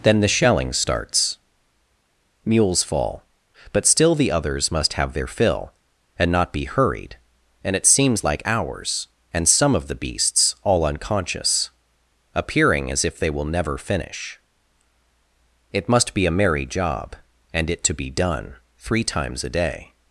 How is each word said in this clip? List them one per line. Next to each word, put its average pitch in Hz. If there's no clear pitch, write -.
Then 107
the 104
shelling 71
starts -
mules 110
fall, 64
but 104
still 165
the 131
others 71
must 78
have 69
their 65
fill 85
and 87
not 87
be 71
hurried, 64
and 95
it 92
seems 131
like 76
hours, 71
and 85
some 143
of 73
the -
beasts -
all 90
unconscious -
appearing 85
as 69
if 82
they 82
will 73
never 76
finish. -
It 98
must 120
be 95
a 82
merry 82
job 80
and 82
it 85
to 80
be 65
done 71
three 113
times 65
a 62
day. 80